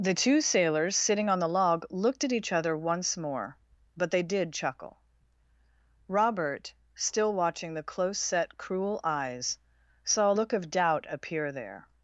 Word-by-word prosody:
The 190 -1 +2
two 265 - +5
sailors 170 - +3
sitting 210 -1 +3
on 190 - +4
the 170 -2 +1
log 170 -1 +2
looked 240 +10 0
at 275 - 0
each 225 -6 -1
other 165 -1 +1
once 170 +4 -1
more, 145 -5 -6 0.4
but 180 -1 -1
they 185 -2 +2
did 175 -3 -2
chuckle. - - -5 1.1
Robert, 190 - 0 0.2
still 215 -1 +1
watching 170 -2 -2
the 155 - -6
close 185 +5 -3
set 175 -2 0
cruel 195 +2 -4
eyes, 135 -6 -2 0.4
saw 205 -2 +4
a 205 - +2
look 220 +1 0
of 195 -8 -2
doubt 165 -2 +2
appear 150 0 -5
there. 135 - -12
180 Hz, 160 wpm, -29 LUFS, 160-200 Hz, 1.1 s, two